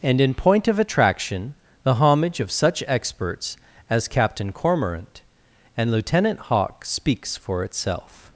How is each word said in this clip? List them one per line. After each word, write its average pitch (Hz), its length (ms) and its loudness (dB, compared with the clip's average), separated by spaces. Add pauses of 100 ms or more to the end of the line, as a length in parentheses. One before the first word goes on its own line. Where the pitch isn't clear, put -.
And 131 160 2
in 131 140 4
point 202 340 2
of 196 120 2
attraction 107 720 0 (300)
the 131 120 4
homage 151 440 2
of 107 120 -4
such - 360 0
experts - 680 -4 (320)
as 113 180 0
Captain 107 440 0
Cormorant 101 720 -2 (540)
and 117 160 0
Lieutenant 170 500 0
Hawk - 440 -2
speaks - 520 -4
for 92 260 -4
itself. - 720 -8